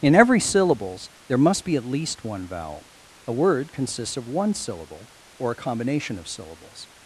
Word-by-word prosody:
In 145 +2 +6
every 235 +2 +9
syllables 115 - +1 0.2
there 125 - +1
must 165 +8 +4
be 170 -5 -1
at 130 -5 -2
least 140 +5 -4
one 100 -5 -8
vowel. 80 -4 -12 0.3
A 115 - -4
word 145 +1 +1
consists 120 -4 -5
of 130 -4 -8
one 195 - 0
syllable 80 - -9 0.3
or 120 -2 -2
a - - -5
combination 120 -1 -4
of 85 - -17
syllables. 80 -2 -13
125 Hz, 180 wpm, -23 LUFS, 100-160 Hz, 0.3 s, every